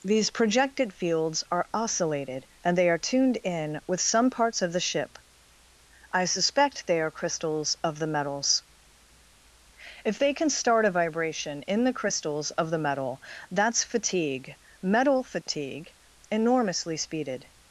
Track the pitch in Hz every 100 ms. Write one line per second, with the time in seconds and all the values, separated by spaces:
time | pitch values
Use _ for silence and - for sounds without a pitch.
0 | 190 214 208 - 226 233 269 - 233 -
1 | 175 160 160 160 - 175 - 214 220 -
2 | 165 147 135 131 - - 175 180 175 170
3 | - 254 262 240 190 170 151 151 - 180
4 | - 226 254 - 226 - 180 175 - 160
5 | - - _ _ _ _ _ _ _ -
6 | - 190 180 160 - - 285 - - 165
7 | 156 - 170 - 160 156 151 - 170 151
8 | 160 151 143 143 139 - - _ _ _
9 | _ - _ _ _ _ - - - -
10 | 220 208 285 277 320 - 247 226 214 175
11 | 170 160 160 156 156 143 - 208 254 254
12 | 208 - 160 147 151 - 160 165 151 139
13 | 131 131 - - - 185 220 233 - 233
14 | - 185 151 131 135 143 - - 185 220
15 | 277 262 254 - - 151 139 139 170 _
16 | _ - - 214 226 254 214 165 170 156
17 | - 160 139 127 - - _